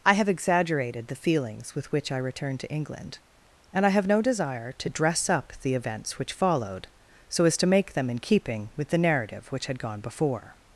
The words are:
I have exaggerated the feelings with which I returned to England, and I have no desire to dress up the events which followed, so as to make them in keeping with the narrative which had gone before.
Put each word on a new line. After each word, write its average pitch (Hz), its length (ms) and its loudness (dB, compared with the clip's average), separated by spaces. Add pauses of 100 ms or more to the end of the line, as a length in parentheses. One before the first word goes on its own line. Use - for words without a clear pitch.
I 196 80 8
have 202 140 2
exaggerated 156 800 0
the 135 80 -8
feelings 120 600 -2
with - 160 -6
which 147 200 -2
I 135 60 -2
returned 131 440 -6
to - 100 -10
England, - 480 -8 (520)
and 196 140 2
I 196 40 6
have 190 180 4
no 208 140 6
desire 143 520 -2
to - 160 -6
dress 156 400 0
up 156 320 0
the 131 140 2
events 117 420 -6
which - 160 -6
followed, 113 540 0 (420)
so - 160 2
as 165 120 6
to 185 100 2
make 190 260 4
them 131 160 0
in 120 100 -4
keeping 113 560 0
with 147 140 -4
the 175 80 2
narrative 135 540 0
which 135 160 -6
had 127 120 -4
gone 107 220 -8
before. 120 540 -4 (200)